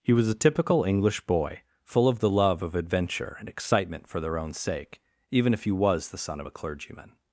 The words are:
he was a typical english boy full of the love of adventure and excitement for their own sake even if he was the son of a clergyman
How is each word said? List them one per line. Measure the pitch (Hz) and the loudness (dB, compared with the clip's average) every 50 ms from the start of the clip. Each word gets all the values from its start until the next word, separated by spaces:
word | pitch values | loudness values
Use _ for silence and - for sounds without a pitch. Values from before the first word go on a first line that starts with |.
| _ | _
he | - 120 | 4 4
was | 117 113 | 4 4
a | 110 110 | 2 0
typical | - - 156 147 - 165 - 180 156 90 | 4 2 2 4 4 0 2 2 2 4
english | 95 98 98 98 104 95 - _ | 2 2 4 4 2 0 0 _
boy | - 90 82 73 71 - - _ _ _ _ _ | 0 0 0 0 -2 -6 -12 _ _ _ _ _
full | - - 123 120 | 0 2 4 4
of | 131 123 110 | 4 2 2
the | - 104 | 0 2
love | 98 101 98 98 90 82 92 | 4 4 4 4 2 0 -4
of | 82 82 | -4 -2
adventure | 87 82 85 - 92 90 87 - - - - - - | -4 -2 0 0 0 0 -2 -4 -6 -8 -8 -10 -12
and | - | -14
excitement | - - - - - - 101 95 85 82 76 - | -14 -12 -12 -2 0 0 0 0 -4 -10 -12 -12
for | - - 85 | -8 -8 -6
their | 80 80 82 | -4 -4 -4
own | 80 80 78 | -4 -4 -6
sake | 78 - - - 82 73 73 _ - _ _ _ _ _ _ _ | -8 -6 -6 -4 -4 -6 -8 _ -20 _ _ _ _ _ _ _
even | - 123 120 123 113 | 0 2 2 2 0
if | 101 - | 0 0
he | 107 | -2
was | 98 95 101 101 90 80 - - | 0 2 2 2 2 0 -4 -8
the | - | -12
son | - - - 78 73 | -12 -10 -8 -8 -10
of | 69 | -10
a | 65 | -12
clergyman | _ - - 80 73 73 - - - - - - _ _ _ _ | _ -10 -10 -8 -8 -10 -14 -16 -16 -18 -18 -20 _ _ _ _